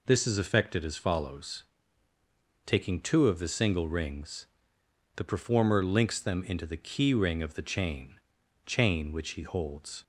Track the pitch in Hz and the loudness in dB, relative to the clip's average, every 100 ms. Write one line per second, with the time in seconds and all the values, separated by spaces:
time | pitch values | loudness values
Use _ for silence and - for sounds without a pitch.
0 | - 127 - 101 92 113 - 92 80 - | 4 4 4 0 4 4 4 -4 -4 -2
1 | 95 85 69 69 - - _ _ _ _ | 0 0 -2 -10 -12 -14 _ _ _ _
2 | _ _ _ _ _ _ - 104 - 87 | _ _ _ _ _ _ 0 0 0 -4
3 | - 160 131 85 87 - 110 87 82 85 | 2 4 4 2 -4 0 2 2 0 -2
4 | 76 71 73 - - _ _ _ _ _ | -4 -6 -12 -14 -18 _ _ _ _ _
5 | _ - 104 98 - 117 110 104 92 101 | _ -10 -6 -6 2 4 6 4 4 2
6 | 113 - - 90 92 85 82 82 - - | 2 0 -4 -4 -4 -6 -4 -10 -8 0
7 | 139 123 92 82 80 - 78 - 90 71 | 2 4 2 0 -4 -6 -6 -4 -2 -4
8 | 67 - _ _ _ _ - - 113 82 | -12 -20 _ _ _ _ -4 2 2 2
9 | 76 80 80 - 82 92 76 71 - - | -2 -6 -8 -10 -6 -4 -4 -8 -14 -16